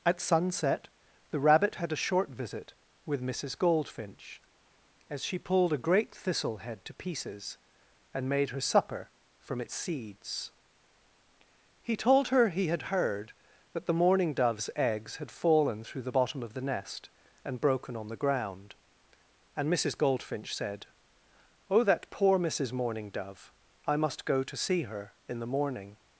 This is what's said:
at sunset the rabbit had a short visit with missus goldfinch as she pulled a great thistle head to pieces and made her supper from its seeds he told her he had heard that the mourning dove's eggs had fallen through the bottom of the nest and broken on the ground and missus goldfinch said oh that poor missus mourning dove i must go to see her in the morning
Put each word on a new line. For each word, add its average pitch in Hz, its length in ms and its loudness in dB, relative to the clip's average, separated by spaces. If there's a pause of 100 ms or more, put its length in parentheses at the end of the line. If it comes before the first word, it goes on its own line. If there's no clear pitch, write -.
at 180 160 2
sunset 170 680 0 (420)
the 151 100 -2
rabbit 156 360 6
had 165 160 -4
a 151 120 -4
short 185 280 0
visit 117 420 -10 (320)
with 143 160 -2
missus 127 320 -6
goldfinch 156 880 -2 (720)
as 143 120 -6
she - 140 -4
pulled 180 360 2
a 135 140 -2
great 190 280 2
thistle 131 420 -4
head 107 280 -10
to - 80 -12
pieces - 680 -8 (540)
and 131 140 -2
made 139 220 2
her 131 120 -6
supper - 480 2 (340)
from 123 180 -4
its - 140 -10
seeds - 760 -8 (1300)
he 233 140 -2
told 269 320 4
her 240 200 6
he 175 180 0
had 165 260 -2
heard 110 400 -2 (400)
that - 140 -4
the 170 60 2
mourning 175 400 4
dove's 120 440 0
eggs 110 400 -2
had 143 160 -10
fallen 147 500 2
through 123 200 -8
the 120 100 -6
bottom 123 340 0
of 107 80 -10
the 127 100 -6
nest 127 460 -6 (340)
and 127 180 -6
broken 131 360 0
on 107 120 -8
the 110 100 -8
ground 104 560 -2 (840)
and 147 140 0
missus 160 240 0
goldfinch 131 600 -2
said 104 340 -6 (840)
oh 226 140 4
that 196 260 2
poor 190 280 4
missus 147 340 0
mourning 113 380 -4
dove 98 440 -8 (340)
i 147 80 2
must 151 300 -2
go 135 180 2
to 131 140 -8
see 185 240 0
her 101 320 -8 (120)
in 120 140 -6
the 117 60 -4
morning 120 500 -4 (240)